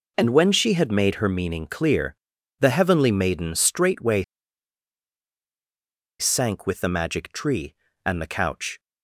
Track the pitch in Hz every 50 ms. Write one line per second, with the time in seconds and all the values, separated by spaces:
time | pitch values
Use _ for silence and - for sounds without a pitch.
0 | _ _ _ - - 117 120 147 170 196 196 - - 233 202 170 170 113 104 101
1 | 101 98 - - - 98 92 92 90 85 82 80 80 - - - 160 160 120 82
2 | 71 69 - _ _ _ _ _ _ _ _ _ 139 135 123 160 190 175 185 156
3 | 139 123 104 95 95 92 90 78 85 82 82 - - - _ - 180 185 190 -
4 | 117 113 107 101 90 _ _ _ _ _ _ _ _ _ _ _ _ _ _ _
5 | _ _ _ _ _ _ _ _ _ _ _ _ _ _ _ _ _ _ _ _
6 | _ _ _ _ - - - - 127 113 98 - - 98 90 - - 92 90 85
7 | 82 82 - 85 80 - - - - 151 131 90 71 71 _ _ _ _ _ _
8 | _ - 92 85 80 - - - 90 78 67 _ - - - _ _ _ _ _